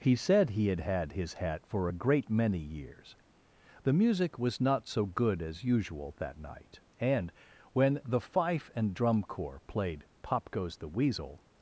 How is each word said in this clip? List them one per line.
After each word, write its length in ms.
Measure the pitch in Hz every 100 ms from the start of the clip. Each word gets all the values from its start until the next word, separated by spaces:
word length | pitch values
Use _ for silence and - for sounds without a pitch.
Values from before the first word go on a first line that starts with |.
He 140 | 131
said 340 | 123 - 202 156
he 200 | 104 104
had 100 | 90
had 320 | 82 92 78
his 220 | 98 85
hat 340 | - 90 78 _
for 200 | 104 90
a 60 |
great 380 | 87 120 143 -
many 280 | 110 113 90
years. 600 | 73 76 64 - - - _ _ _ _ - -
The 80 | 135
music 460 | 151 233 185 175 -
was 200 | 120 -
not 300 | 127 135 -
so 160 | -
good 380 | 101 87 117 92
as 200 | 80 85
usual 520 | 127 120 95 78 71 -
that 220 | 73 67
night. 420 | 73 - - - _ _
And 360 | 120 131 87 - - - -
when 260 | 131 135 139 120
the 140 | 120
fife 500 | - 190 170 170 - 117
and 180 | 107
drum 300 | 90 117 110
corps 400 | - - 76 67 -
played 400 | 110 92 76 - _
"Pop! 300 | - 123 -
Goes 260 | 110 87 -
the 100 | 76
Weasel!" 560 | 90 143 107 71 69 _ _